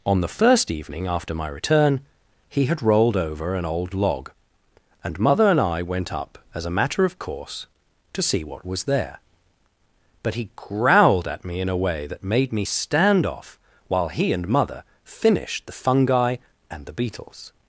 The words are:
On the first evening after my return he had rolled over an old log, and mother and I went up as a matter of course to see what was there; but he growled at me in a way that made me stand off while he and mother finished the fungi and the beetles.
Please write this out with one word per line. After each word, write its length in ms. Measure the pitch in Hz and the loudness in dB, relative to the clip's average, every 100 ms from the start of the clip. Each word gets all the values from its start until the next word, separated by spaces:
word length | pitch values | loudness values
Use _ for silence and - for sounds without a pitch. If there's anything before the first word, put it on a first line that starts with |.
On 180 | - 95 | 2 0
the 60 | 87 | 0
first 440 | - 233 247 - | 2 4 4 2
evening 340 | 78 78 73 | -4 -6 -6
after 300 | 90 87 - | -2 -4 -2
my 120 | 80 78 | -6 -6
return 540 | 71 - 156 147 135 - _ _ _ _ | -6 2 4 4 2 -4 _ _ _ _
he 160 | 139 | -2
had 160 | 131 160 | 0 2
rolled 340 | 110 107 117 | 4 6 4
over 380 | 101 80 78 82 | 2 -2 -4 -4
an 120 | 95 | -2
old 280 | 85 85 87 | -2 -4 -4
log, 380 | 95 98 67 - _ _ _ _ _ _ _ | -2 0 -2 -8 _ _ _ _ _ _ _
and 160 | 85 85 | -10 0
mother 280 | 120 190 214 | 2 4 4
and 140 | 160 | 4
I 220 | 95 82 | 2 -2
went 280 | 87 90 90 | -2 -4 -4
up 280 | 73 73 - _ | -6 -8 -14 _
as 100 | 87 | -8
a 60 | 82 | -4
matter 340 | 90 131 - | 0 0 0
of 140 | 185 - | -2 -2
course 480 | - 71 73 - - _ _ _ _ | -10 -10 -10 -14 -16 _ _ _ _
to 100 | - | -6
see 200 | - 90 | -2 -2
what 220 | 76 67 | -4 -10
was 200 | 90 92 | -6 -6
there; 360 | - 135 71 65 _ _ _ _ _ _ _ _ _ _ | 0 -2 -2 -10 _ _ _ _ _ _ _ _ _ _
but 100 | 113 | -4
he 160 | 107 110 | -4 -8
growled 720 | - - 104 123 185 165 95 82 | -12 -8 0 4 6 6 4 0
at 180 | 80 | -8
me 160 | 92 87 | -6 -4
in 80 | 92 | -2
a 80 | 92 | 0
way 300 | 92 80 73 | 0 -2 -6
that 160 | - | -8
made 280 | 98 117 131 | -2 0 0
me 140 | 107 | -2
stand 600 | 98 - - 151 196 196 104 | -4 -4 -2 2 4 4 0
off 320 | 67 - - _ _ _ | -6 -16 -20 _ _ _
while 180 | 92 85 | 0 0
he 240 | 87 196 | -2 0
and 160 | 90 87 | 0 0
mother 380 | 135 110 64 _ _ | 0 0 -6 _ _
finished 600 | - - 220 170 - - - | -20 0 2 2 -2 -10 -10
the 100 | - | -4
fungi 600 | - 135 131 127 123 123 _ _ _ | 2 4 4 2 2 -2 _ _ _
and 140 | 76 71 | -12 -10
the 80 | |
beetles. 580 | 78 123 - - - - _ | -6 -6 -6 -16 -20 -20 _